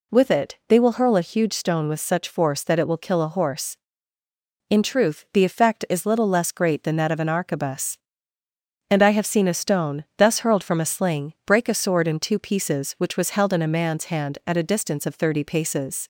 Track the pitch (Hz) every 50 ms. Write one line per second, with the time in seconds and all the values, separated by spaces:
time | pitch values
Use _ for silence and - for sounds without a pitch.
0 | _ _ 208 240 269 - 185 143 135 - - _ _ _ 220 240 240 240 226 -
1 | 254 247 226 180 170 - - 220 220 202 - - - 190 170 160 156 151 156 151
2 | - - 185 170 - - - - 170 151 143 - - - 165 165 151 147 165 160
3 | - - 190 170 160 156 160 190 170 143 127 - - - - _ _ _ _ _
4 | _ _ _ _ _ _ _ _ _ _ _ _ _ _ 208 214 202 - - 262
5 | 226 160 151 - - _ - 208 185 180 - - 233 226 214 _ - - 180 170
6 | - 208 220 226 226 202 185 175 170 - - - 180 165 151 - - 160 156 160
7 | 156 156 160 156 160 160 160 170 180 - 170 151 147 135 131 - - - - _
8 | _ _ _ _ _ _ _ _ _ _ _ _ _ _ _ _ _ _ 202 202
9 | 202 208 214 214 202 - - 220 196 180 170 - - - 202 185 160 147 143 147
10 | 151 _ _ - 196 226 226 - - 233 220 185 - - 180 165 160 - - -
11 | 196 180 160 147 143 151 - _ _ - 202 226 240 - 208 - - 202 185 170
12 | 165 170 156 160 - - 214 196 - - 208 196 - - 151 139 139 - - _
13 | 180 175 - - 175 - - 208 202 196 190 170 160 156 160 165 170 165 156 156
14 | - - 170 156 147 143 143 - _ - 175 170 165 - 202 220 - - 151 147
15 | - 160 - - 175 160 151 147 143 - - 160 160 - - 151 135 131 - -
16 | -